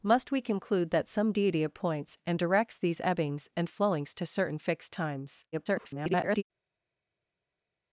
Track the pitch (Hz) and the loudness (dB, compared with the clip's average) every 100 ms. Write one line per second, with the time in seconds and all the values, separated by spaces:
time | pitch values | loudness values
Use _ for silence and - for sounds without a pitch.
0 | 202 247 - 269 240 196 - 190 170 165 | 4 2 4 -2 0 -4 0 0 2 0
1 | - - 220 208 202 160 151 - 175 151 | 2 0 2 4 2 2 0 -2 -2 -2
2 | - - - 170 175 190 226 - 175 165 | -6 -8 -4 0 4 2 2 -2 -2 0
3 | 180 175 147 143 - - 170 - 202 160 | 0 0 0 -2 -6 -4 -4 0 2 2
4 | 143 - 175 - 185 151 - 165 - - | -2 -6 -4 0 0 0 -2 -2 -4 -4
5 | 156 139 139 - - 160 - 190 - 139 | -4 -4 -8 -12 -8 -6 -2 -4 -2 -6
6 | 160 180 185 214 - _ _ _ _ _ | 0 2 2 0 -2 _ _ _ _ _
7 | _ _ _ _ _ _ _ _ _ | _ _ _ _ _ _ _ _ _